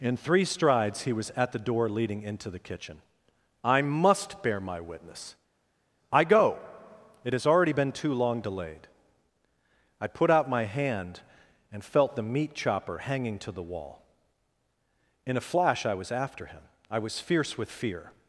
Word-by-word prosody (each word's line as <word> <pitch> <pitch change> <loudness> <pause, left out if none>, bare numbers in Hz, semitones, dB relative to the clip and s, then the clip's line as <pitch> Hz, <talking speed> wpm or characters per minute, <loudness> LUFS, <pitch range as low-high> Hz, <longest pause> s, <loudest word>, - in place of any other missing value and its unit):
In 125 0 -1
three 180 +9 +3
strides 135 - +2
he 130 - -1
was 110 -2 -4
at 125 0 +1
the 120 - -5
door 115 +1 0
leading 105 -1 -3
into 105 +1 -8
the 90 -3 -12
kitchen. - - -13 0.6
"I 130 +3 +5
must 195 +7 +3
bear 110 - 0
my 90 -3 -8
witness! 85 -1 -14 0.7
I - - +7
go! 215 +4 +6 0.7
It 125 +1 -2
has 125 - -2
already 155 0 +6
been 140 -2 +1
too 145 +1 -3
long 120 -1 0
delayed." 90 -7 -8 1.1
I - - -3
put 165 0 +1
out 155 -4 +6
my 120 -2 +1
hand 105 -7 -4 0.5
and 100 -1 -12
felt 145 +2 +3
the 115 - -4
meat 145 +6 -3
chopper - - -2
hanging 120 -7 -4
to - - -9
the 90 -2 -10
wall. 80 -5 -12 1.2
In 130 -1 -2
a 120 - -3
flash 175 +1 +2
I - - 0
was 95 +5 -8
after 135 +2 -5
him. - - -19 0.3
I 110 +1 -2
was 110 0 -5
fierce 160 0 0
with - - -6
fear. - - -7
125 Hz, 170 wpm, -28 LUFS, 105-150 Hz, 1.2 s, I